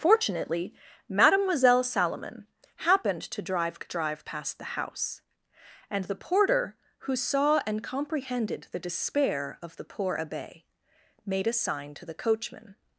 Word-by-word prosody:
Fortunately 330 - +3 0.3
Mademoiselle 285 -11 +6
Salomon 250 - -2 0.3
happened 385 +2 +3
to - - -7
drive 170 -3 -2
drive 155 -3 -4
past - - -5
the - - -8
house, - - -4 0.7
and 200 -2 -1
the 200 - -3
porter, 415 - +2 0.3
who 265 - -2
saw 285 +4 +3
and 215 0 -2
comprehended 260 -4 -3
the 175 - -4
despair 175 - -1
of 170 -1 -12
the - - -9
poor 190 -2 -3
abbe, 160 -1 -7 0.6
made 190 +2 -1
a 230 - +2
sign 145 -11 -1
to 175 - -13
the 160 - -8
coachman. 220 0 -3
225 Hz, 135 wpm, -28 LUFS, 175-290 Hz, 0.7 s, Mademoiselle